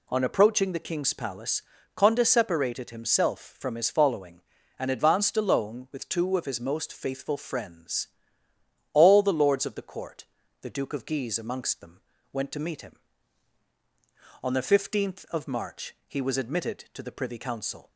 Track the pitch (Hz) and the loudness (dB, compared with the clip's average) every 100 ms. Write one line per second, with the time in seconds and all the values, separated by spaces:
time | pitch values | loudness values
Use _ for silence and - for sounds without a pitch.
0 | _ 131 127 - 208 202 196 170 - 156 | _ 0 0 6 6 6 -2 -2 -6 -4
1 | 139 - 113 92 117 - _ _ _ - | -4 -4 -8 -6 -6 -6 _ _ _ 4
2 | 208 226 233 240 226 165 131 120 120 117 | 4 6 4 2 2 0 0 -2 -8 -8
3 | 113 - 165 101 - - 131 117 113 - | -2 2 2 0 -14 -8 -6 -4 -2 4
4 | 147 110 90 87 _ _ _ - 131 123 | 4 2 -10 -18 _ _ _ -6 -2 4
5 | 151 185 208 220 208 139 107 120 127 135 | 4 4 2 0 2 2 2 -10 -12 -14
6 | - 175 185 190 143 117 123 156 - - | -4 -2 2 0 -2 -4 -2 -4 -6 -6
7 | 135 131 - 143 - 127 98 85 82 - | -6 -6 -6 -6 -4 -6 -6 -16 -8 -8
8 | - _ _ _ _ _ _ _ _ 151 | -8 _ _ _ _ _ _ _ _ 6
9 | 175 202 196 160 147 135 135 120 - 120 | 8 8 4 2 2 2 -2 -8 -10 -10
10 | 92 - - _ _ _ 120 139 135 139 | -10 -14 -20 _ _ _ -8 -6 -4 -6
11 | - 156 120 107 113 127 - - 82 87 | -4 -4 -4 -6 -6 -4 -4 -6 -12 -20
12 | _ _ _ 135 139 156 165 160 98 _ | _ _ _ -6 -4 -4 -6 -8 -12 _
13 | _ _ _ _ _ _ _ _ _ _ | _ _ _ _ _ _ _ _ _ _
14 | _ _ - - 131 131 - 202 - 214 | _ _ -20 -8 -2 -2 2 2 2 -2
15 | 196 180 - 160 143 127 92 - - _ | -2 -6 -6 -6 -4 -6 -6 -10 -16 _
16 | _ 139 131 131 117 170 127 104 - - | _ -4 -2 -2 -2 -2 -2 -6 -12 -12
17 | 120 - 123 117 131 117 - 87 - | -12 -6 -6 -6 -6 -6 -6 -10 -16